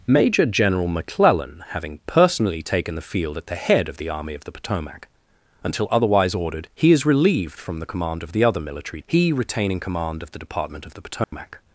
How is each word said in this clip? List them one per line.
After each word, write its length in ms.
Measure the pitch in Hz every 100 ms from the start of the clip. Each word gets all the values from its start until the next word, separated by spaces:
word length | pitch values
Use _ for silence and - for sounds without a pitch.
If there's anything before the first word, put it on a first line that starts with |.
| -
Major 400 | 139 240 202 147
General 400 | 101 104 92 87
McClellan 760 | 82 - - 196 90 65 78 -
having 300 | 85 78 76 -
personally 560 | 160 180 - 104 82
taken 320 | - 92 -
the 60 | 82
field 360 | - 98 80 78
at 80 |
the 100 | -
head 320 | 87 - 175 -
of 100 | 78
the 120 | 80
Army 240 | 76 78
of 120 | 73
the 60 | -
Potomac, 560 | - - 95 76 - - _ _ _ _ _
until 240 | 151 - 104
otherwise 420 | 117 113 101 92
ordered 340 | 92 82 80 -
he 180 | - 160
is 140 | 156
relieved 540 | 143 139 180 147 80 -
from 200 | - 82
the 60 |
command 380 | 82 92 85 82
of 80 | 80
the 120 | 107
other 160 | 117 85
military 400 | 73 71 - 78
he 280 | - 170 175
retaining 480 | 139 113 - 101 92
command 420 | - 87 82 80
of 80 | 78
the 80 | -
Department 460 | - - 76 76
of 80 | 76
the 80 | -
Potomac. 600 | - - 113 - - - _